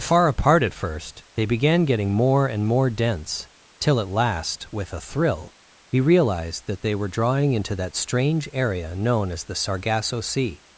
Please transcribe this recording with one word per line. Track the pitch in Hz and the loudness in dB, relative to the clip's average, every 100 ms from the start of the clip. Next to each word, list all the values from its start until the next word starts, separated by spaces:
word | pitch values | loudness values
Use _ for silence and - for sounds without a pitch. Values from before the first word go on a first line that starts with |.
Far | - 170 170 | 2 4 4
apart | - 143 165 | 4 4 4
at | 113 | 2
first, | - 90 78 - - - | -2 -6 -6 -10 -18 -8
they | - | -4
began | 110 117 143 170 | 0 2 2 2
getting | 156 117 101 | 2 2 2
more | 101 127 139 135 | 2 4 4 2
and | 107 | 0
more | 107 120 131 | 2 2 2
dense, | 110 117 90 76 - - _ _ _ | 0 0 0 -6 -10 -10 _ _ _
till | - 131 | 0 2
at | 98 | 0
last, | 101 120 87 80 - - | 0 0 -2 -6 -10 -8
with | 107 92 | -8 -6
a | 82 | -8
thrill, | - 135 123 98 - - _ _ _ | -6 -2 0 -2 -8 -20 _ _ _
he | 127 | 0
realized | 135 180 131 87 82 - - | 6 6 4 0 -4 -8 -6
that | 98 | -4
they | 110 | -2
were | 104 104 | -2 -2
drawing | 101 117 135 143 | 0 0 2 2
into | 117 98 | 0 -2
that | 95 92 | -4 -4
strange | - - 123 139 160 143 | -6 -2 0 2 0 -2
area | 131 127 92 82 | -2 -2 -2 -6
known | 90 113 117 95 | -2 0 2 0
as | 87 | -4
the | - | -8
Sargasso | 95 - 95 104 110 - 120 | -6 -4 -4 -2 -2 -2 -6
Sea. | - 135 123 - _ | -4 -2 -2 -4 _